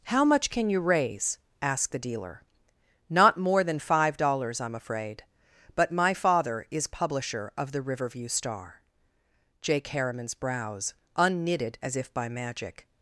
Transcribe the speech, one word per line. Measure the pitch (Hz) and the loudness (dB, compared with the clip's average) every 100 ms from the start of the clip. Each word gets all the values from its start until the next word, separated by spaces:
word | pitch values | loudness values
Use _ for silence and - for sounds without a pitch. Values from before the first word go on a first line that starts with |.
"How | - 247 | 0 4
much | 294 294 - | 6 6 2
can | 247 220 | 0 2
you | 190 | 2
raise?" | 170 170 123 101 - - _ _ | 4 4 2 -2 -4 -6 _ _
asked | 143 135 - | -2 -2 -2
the | 135 | -4
dealer. | 123 113 90 - _ _ _ _ _ _ _ | -4 -6 -8 -14 _ _ _ _ _ _ _
"Not | 165 208 180 | 6 6 6
more | 185 190 | 2 2
than | 170 151 | 2 -2
five | - 160 156 151 | 2 4 4 2
dollars, | 147 135 117 117 | 2 2 -2 -4
I'm | 117 | -6
afraid. | 117 - 110 107 107 - _ _ _ - - | -8 -6 -6 -6 -10 -18 _ _ _ -8 0
But | 170 | 2
my | 175 180 | 2 0
father | 190 190 175 135 113 - | 2 4 4 2 -6 -6
is | 156 143 | -6 -6
publisher | - 165 139 - 117 104 - | -4 -2 -2 -4 -6 -8 -8
of | 139 | -4
the | 139 | -4
Riverview | 135 127 127 123 120 | -4 -4 -4 -6 -6
Star." | - 127 104 90 - _ _ _ _ _ _ _ _ | -4 -4 -8 -10 -20 _ _ _ _ _ _ _ _
Jake | - 147 - | -2 -2 0
Harriman's | 147 127 123 117 | -2 -2 -4 -10
brows | - 131 127 110 101 - - _ - | -6 -4 -4 -6 -6 -10 -10 _ 2
unknitted | 180 180 170 170 113 - | 2 2 0 0 -2 -4
as | 131 131 | -6 -6
if | 123 | -4
by | - 117 | -6 -6
magic. | 120 120 120 95 - _ _ | -6 -8 -8 -12 -14 _ _